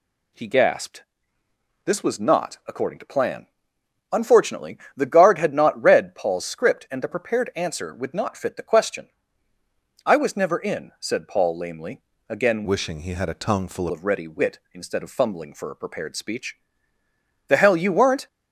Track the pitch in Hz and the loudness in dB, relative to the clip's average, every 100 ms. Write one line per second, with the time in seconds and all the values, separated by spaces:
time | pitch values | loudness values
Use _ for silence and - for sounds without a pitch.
0 | _ _ _ _ 110 131 104 - - - | _ _ _ _ 0 4 4 2 -12 -16
1 | _ _ _ _ _ _ _ _ - - | _ _ _ _ _ _ _ _ -6 -2
2 | - 110 113 120 55 - - - 98 64 | -4 -2 2 2 0 -14 -16 -6 -6 -6
3 | - 139 117 62 - _ _ _ _ _ | -6 -2 -2 -4 -14 _ _ _ _ _
4 | _ 202 226 233 - - 78 - - - | _ -6 4 4 4 -10 -14 -16 -20 -6
5 | 139 165 190 170 160 139 151 120 147 156 | 4 8 8 6 -2 2 2 4 6 6
6 | 92 - 110 90 - - 226 - - 131 | 4 -6 -4 -4 -6 0 0 0 -6 -8
7 | - 175 - 240 240 - 175 - 82 90 | -6 -8 -4 -4 -4 -6 -6 -6 -10 -10
8 | 131 180 254 - - - - 220 - - | -8 -6 -6 -6 -8 -8 2 2 2 -12
9 | - _ _ _ _ _ _ _ _ _ | -18 _ _ _ _ _ _ _ _ _
10 | - 269 269 208 180 165 202 120 67 _ | 2 2 2 -2 -2 -2 -4 -8 -10 _
11 | - 101 80 104 87 85 87 82 82 131 | -6 -6 -2 0 0 -2 -10 -10 -12 -14
12 | _ _ _ 107 123 110 101 98 - 78 | _ _ _ -2 0 0 -2 -4 -4 -10
13 | 87 87 90 80 - 101 90 - 87 82 | -8 -6 -6 -6 -2 -2 -2 -6 -6 -4
14 | 95 95 82 78 98 - _ 90 - 98 | -4 -4 -6 -4 -4 -4 _ -20 -8 -8
15 | 85 - 120 87 76 73 80 69 92 - | -8 -2 -2 -4 -14 -12 -14 -10 -12 -10
16 | 78 - - 113 - - _ _ _ _ | -10 -10 -10 -10 -10 -16 _ _ _ _
17 | _ _ _ _ _ 139 202 170 190 170 | _ _ _ _ _ 4 6 4 2 4
18 | 262 269 - _ _ | 4 2 -6 _ _